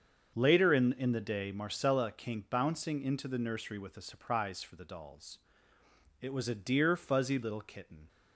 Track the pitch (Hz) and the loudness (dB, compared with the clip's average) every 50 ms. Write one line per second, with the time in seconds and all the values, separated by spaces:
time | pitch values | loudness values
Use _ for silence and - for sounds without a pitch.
0 | _ _ _ _ _ _ _ 113 123 139 165 175 190 180 151 131 123 123 127 127 | _ _ _ _ _ _ _ 2 6 8 8 8 8 6 6 6 6 4 2 2
1 | 135 123 120 113 104 110 107 101 98 98 98 101 104 101 - - - 139 135 131 | 0 0 0 0 -2 -2 -4 -2 -2 -4 -6 -6 -6 -6 -4 0 2 2 2 2
2 | 120 107 - - - 127 117 107 101 _ - 123 131 151 160 - - 160 151 143 | 0 -2 -6 -8 -8 -6 -6 -6 -6 _ -2 0 0 0 0 -2 -4 -4 -4 -2
3 | 135 131 139 139 - 135 127 123 120 117 113 110 - - 107 101 98 92 - 104 | -2 -2 -2 -2 -2 -4 -2 -2 0 -2 -2 -4 -6 -8 -8 -8 -10 -10 -12 -14
4 | - - - _ - - 123 113 104 98 92 - - - - 80 90 80 95 85 | -14 -14 -16 _ -4 -2 0 0 0 -2 -6 -10 -12 -14 -14 -18 -14 -14 -12 -12
5 | 78 71 69 73 - - - _ _ _ _ _ _ _ _ _ _ _ _ _ | -12 -14 -16 -18 -18 -20 -20 _ _ _ _ _ _ _ _ _ _ _ _ _
6 | _ - _ _ - 131 135 131 113 120 117 101 95 - 127 139 151 165 175 170 | _ -20 _ _ -10 -6 -4 -4 -2 -2 -4 -4 -2 0 2 4 4 4 2 0
7 | - - 135 135 131 127 139 131 117 110 104 107 - - - 101 90 _ 82 76 | 0 2 2 2 2 2 -2 -2 -2 -4 -6 -6 -10 -12 -16 -16 -16 _ -18 -20
8 | 78 82 _ _ _ _ _ | -20 -20 _ _ _ _ _